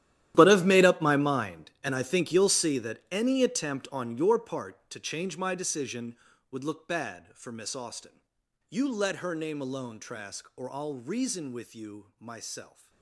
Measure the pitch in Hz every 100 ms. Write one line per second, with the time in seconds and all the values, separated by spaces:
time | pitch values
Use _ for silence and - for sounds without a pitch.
0 | _ _ _ - 165 202 180 190 180 175
1 | 151 143 147 135 101 82 76 _ 139 131
2 | 127 185 151 165 196 - 165 135 110 110
3 | _ 185 247 262 247 247 151 135 - 135
4 | 117 117 180 226 - 151 95 - _ -
5 | - 151 190 160 185 185 180 160 123 120
6 | 117 117 _ _ _ 131 143 156 - 170
7 | 120 87 87 - 127 113 104 135 117 -
8 | - _ _ _ _ _ _ 175 285 214
9 | 196 147 180 160 156 147 131 135 123 110
10 | - 117 101 - - - 127 135 151 135
11 | 120 233 262 185 143 120 107 113 107 104
12 | 101 _ 110 113 - - 92 _ _ _